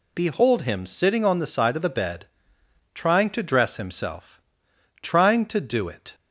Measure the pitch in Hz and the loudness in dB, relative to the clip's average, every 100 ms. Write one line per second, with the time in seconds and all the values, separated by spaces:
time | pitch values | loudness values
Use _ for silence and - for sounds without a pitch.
0 | _ - 175 143 254 233 123 98 90 - | _ -4 -4 2 2 4 0 -4 -6 0
1 | 185 226 208 180 147 - 117 147 165 127 | 0 2 0 0 -2 0 0 0 -4 -2
2 | 90 87 - _ _ _ _ _ _ - | -4 -6 -16 _ _ _ _ _ _ -4
3 | 165 175 208 233 175 131 113 - 95 - | 2 2 2 -4 0 2 2 -2 -8 -6
4 | 92 80 _ _ _ _ _ _ _ _ | -8 -8 _ _ _ _ _ _ _ _
5 | - - 185 233 220 214 131 120 90 - | 0 4 4 4 0 -2 0 -2 -2 -8
6 | - - _ | -20 -20 _